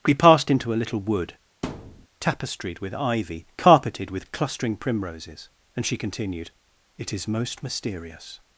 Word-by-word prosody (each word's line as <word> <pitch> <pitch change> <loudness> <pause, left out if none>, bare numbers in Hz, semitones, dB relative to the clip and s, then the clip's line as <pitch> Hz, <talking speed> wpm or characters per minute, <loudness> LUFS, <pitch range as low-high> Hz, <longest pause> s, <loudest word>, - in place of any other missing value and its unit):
We 145 - +5
passed 160 -2 +8
into 125 -4 +2
a 110 - 0
little 110 -1 -3
wood, 100 -4 -3 0.9
tapestried 85 - -4
with 95 -1 -8
ivy, 105 -9 -3
carpeted - - +6
with 95 0 -9
clustering 130 -7 -3
primroses, 85 - -6 0.3
and - - -3
she - - -1
continued 90 -6 -6 0.4
"It - - -8
is 100 0 -5
most 115 +3 -3
mysterious. 90 - -8
110 Hz, 140 wpm, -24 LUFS, 90-125 Hz, 0.9 s, passed